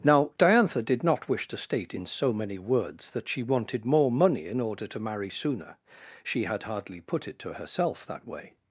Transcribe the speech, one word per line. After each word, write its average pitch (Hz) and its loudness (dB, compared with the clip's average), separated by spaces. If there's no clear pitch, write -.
Now 147 6
Diantha 190 6
did 120 0
not 160 0
wish 113 0
to - -8
state - -4
in 92 -6
so 131 0
many 104 -4
words 92 -2
that - -6
she 127 -4
wanted 117 -2
more 139 4
money 127 2
in 113 -2
order 110 -4
to - -8
marry 104 -4
sooner - -6
she 113 -2
had 101 -4
hardly 98 -8
put - -4
it - -10
to 85 -10
herself - -4
that - -10
way. - -12